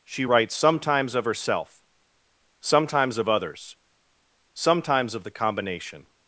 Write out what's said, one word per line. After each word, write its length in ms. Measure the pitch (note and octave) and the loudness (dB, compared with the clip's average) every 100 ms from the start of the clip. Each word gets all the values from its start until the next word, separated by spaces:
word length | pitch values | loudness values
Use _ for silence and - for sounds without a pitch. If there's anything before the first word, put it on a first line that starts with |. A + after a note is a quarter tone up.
She 220 | - - | -12 -6
writes 320 | B2+ A#2+ A2 | 4 4 4
sometimes 600 | - D3+ D#3+ D3+ C#3+ C3 | 2 2 2 0 0 0
of 100 | B2 | -2
herself, 580 | A#2 A2 - F#2+ D#2 _ _ _ _ _ _ _ _ _ | -2 -4 -2 -4 -4 _ _ _ _ _ _ _ _ _
sometimes 560 | - D3+ D#3 D3 C3 A2+ | 2 2 2 0 0 0
of 120 | A2 | 0
others, 480 | G#2+ F2 - - - _ _ _ _ _ _ _ | 0 -2 -12 -20 -20 _ _ _ _ _ _ _
sometimes 640 | - E3 F3 D#3 C3+ B2 | -2 2 2 2 0 0
of 80 | A2 | -6
the 80 | G2 | -10
combination. 760 | - A2 G#2 G2 F2 - D2+ - _ | -2 0 0 -4 -6 -10 -16 -20 _